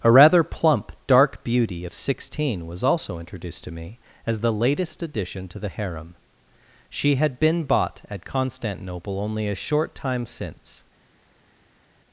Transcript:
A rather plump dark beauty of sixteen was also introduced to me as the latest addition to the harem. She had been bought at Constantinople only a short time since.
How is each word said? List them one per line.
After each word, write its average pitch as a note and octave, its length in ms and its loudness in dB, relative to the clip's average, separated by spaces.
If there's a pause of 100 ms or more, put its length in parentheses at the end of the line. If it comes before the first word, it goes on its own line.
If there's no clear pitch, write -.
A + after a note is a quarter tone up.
A A#2 60 6
rather D3+ 340 8
plump - 480 2 (140)
dark C3+ 380 4
beauty A2+ 420 0
of F2 100 -6
sixteen B2 720 -4
was F2+ 180 -6
also C3 340 0
introduced E2+ 460 -10
to E2+ 60 -8
me E2 280 -10 (260)
as A2+ 140 -2
the A2+ 140 2
latest C#3+ 500 0
addition G2 460 -6
to G2+ 100 -12
the G2+ 80 -4
harem. F2 480 -6 (720)
She C#3+ 280 0
had C#3 220 0
been D#3+ 260 2
bought G#2+ 440 0
at G2+ 160 -8
Constantinople G2 920 -4
only G#2+ 300 -2
a G#2 60 -2
short - 400 -2
time B2+ 300 -4
since. - 600 -10 (1300)